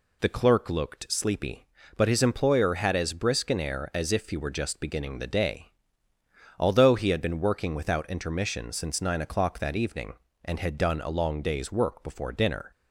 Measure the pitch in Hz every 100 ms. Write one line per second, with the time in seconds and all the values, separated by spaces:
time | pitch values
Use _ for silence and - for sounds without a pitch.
0 | _ _ 104 - 123 117 - 82 73 -
1 | - - 107 101 67 - _ _ - -
2 | 107 117 123 - 139 135 95 87 101 92
3 | 82 82 117 135 - 113 73 67 73 87
4 | 80 110 - 80 73 67 71 - 78 78
5 | 71 64 64 101 90 53 - _ _ _
6 | _ _ _ _ - - 90 101 131 113
7 | 101 82 82 85 101 101 90 76 76 80
8 | - 90 82 82 101 - 58 - 82 -
9 | 92 85 78 - 90 - 71 87 113 -
10 | 55 - _ _ - 82 90 73 87 80
11 | - 82 82 76 78 73 64 101 101 -
12 | 78 - 65 62 110 58 - _ _